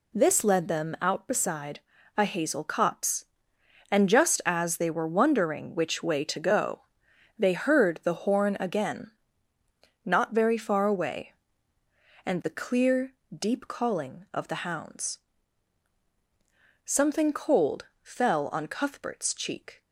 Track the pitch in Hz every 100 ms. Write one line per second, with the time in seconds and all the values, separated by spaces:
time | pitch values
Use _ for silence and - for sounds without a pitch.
0 | _ 202 311 - 220 185 160 156 160 160
1 | 180 190 - 254 - 156 147 - _ _
2 | _ - 202 180 156 - 156 - 208 -
3 | - - - _ _ _ _ _ _ 202
4 | 196 233 330 - - 175 170 165 170 160
5 | 160 170 294 262 165 147 135 165 160 -
6 | 165 143 120 - 165 202 151 - _ _
7 | _ _ _ - 196 175 262 302 185 160
8 | 175 165 - 202 202 196 180 202 190 -
9 | - _ _ _ _ _ _ _ _ _
10 | 202 180 240 226 226 226 - 202 202 196
11 | 151 - - _ _ _ _ _ _ _
12 | _ - - 180 - - - 247 254 254
13 | 262 _ _ 156 208 254 - - 240 185
14 | 131 170 190 - 151 156 180 160 - -
15 | - - _ _ _ _ _ _ _ _
16 | _ _ _ _ _ _ _ _ - -
17 | 294 302 302 285 - 254 143 - - _
18 | - - 247 160 147 156 156 - 285 -
19 | - - - - - - - - _